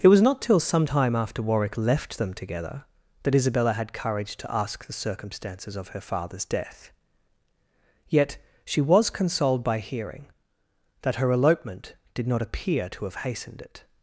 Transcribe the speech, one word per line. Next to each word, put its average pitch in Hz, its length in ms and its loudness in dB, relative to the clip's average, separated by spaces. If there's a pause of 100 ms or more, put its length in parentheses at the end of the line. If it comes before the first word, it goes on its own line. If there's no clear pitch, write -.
It 185 40 10
was 196 140 10
not 247 200 4
till 202 180 4
some 160 280 0
time 131 280 2
after 117 300 -4
Warwick 110 340 0
left 117 420 0
them 95 140 -2
together, 87 520 -8 (380)
that 135 120 2
Isabella 123 380 4
had 104 200 -4
courage 104 440 -4
to - 180 -8
ask 107 300 -4
the - 80 -12
circumstances 98 840 -8
of 95 140 -8
her 101 100 -10
father's 92 460 -6
death; - 480 -6 (1120)
yet 143 300 2 (260)
she - 160 -2
was 170 300 4
consoled 139 520 0
by 113 180 0
hearing, 107 480 -8 (760)
that 120 160 -2
her 127 160 2
elopement 127 600 2 (200)
did 120 140 -2
not 120 120 0
appear 117 480 -2
to - 140 -10
have 95 220 -8
hastened 113 360 -8
it. - 220 -18 (200)